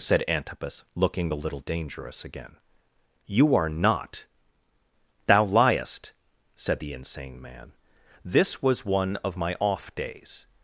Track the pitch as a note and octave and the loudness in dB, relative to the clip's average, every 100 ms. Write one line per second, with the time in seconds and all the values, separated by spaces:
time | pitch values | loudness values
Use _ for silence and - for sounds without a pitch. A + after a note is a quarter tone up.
0 | - F2 - D#2+ - - D2 - _ - | 2 2 2 -2 -4 -8 -8 -8 _ 0
1 | F2+ - E2+ D2 D2 C#2+ - E2 D#2 D2+ | 0 2 -2 -2 -4 -6 -6 -6 -6 -10
2 | B1 - C#2+ C2+ A#1 - _ _ _ _ | -12 -12 -12 -12 -14 -20 _ _ _ _
3 | _ _ - G2+ D3+ A#2+ D#2+ D#2 G2+ E2+ | _ _ -2 4 6 6 2 2 2 2
4 | - - - _ _ _ _ _ _ _ | -4 -14 -16 _ _ _ _ _ _ _
5 | _ _ - G#2 G#2 G#2 B2+ E2 - - | _ _ 4 4 6 6 6 4 -2 -8
6 | - _ _ _ _ - - D#2 D2 C2 | -12 _ _ _ _ -6 -2 -2 -4 -8
7 | C2 - C2+ B1+ C2 B1 A#1+ _ _ _ | -10 -10 -12 -14 -14 -16 -18 _ _ _
8 | _ - F2+ A#2+ G3 - C3 B2 G2+ G2 | _ -16 0 2 2 2 2 2 2 0
9 | F#2+ G2 G2 F2 E2+ F2+ G#2 F#2+ - - | 2 -2 -4 -2 -2 0 0 -2 -6 -8
10 | F#2+ - - - - _ | -8 -10 -16 -16 -18 _